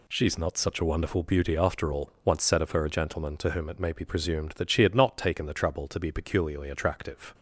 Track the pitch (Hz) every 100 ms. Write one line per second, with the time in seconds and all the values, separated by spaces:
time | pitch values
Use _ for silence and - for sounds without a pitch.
0 | _ - 107 - 82 - - - 80 80
1 | 85 95 82 92 87 80 90 - 78 71
2 | 71 _ - 80 - 82 80 85 78 82
3 | 80 - 73 73 85 80 78 87 87 82
4 | 90 90 80 80 76 - 87 - 101 104
5 | 131 - 92 80 73 76 82 - 71 -
6 | 82 76 - 98 78 71 71 69 85 -
7 | - 64 - -